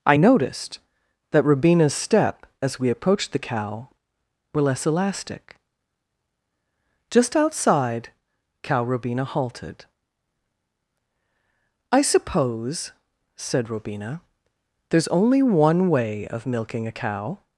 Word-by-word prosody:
I 145 0 +7
noticed 230 - +3 0.5
that 150 -3 +4
Robina's 150 +1 +5
step 210 +5 +1 0.2
as 135 -1 -3
we 130 -1 0
approached 185 - 0
the 140 - -1
cow 110 -1 -7 0.7
were 150 - +1
less 135 +2 0
elastic. 185 +5 -3 1.5
Just 240 +3 +4
outside 200 - +1 0.5
cow 120 - 0
Robina 125 +1 -3
halted. 130 -3 -7 2.1
"I 255 - +6
suppose," 140 - -1 0.4
said 115 - -3
Robina, 110 +6 -9 0.7
"there's 165 -1 +3
only 235 +11 +4
one 180 - +4
way 110 -8 -1
of 115 +2 -9
milking 115 -1 -5
a - - -7
cow?" 105 - -7
140 Hz, 100 wpm, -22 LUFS, 115-180 Hz, 2.1 s, I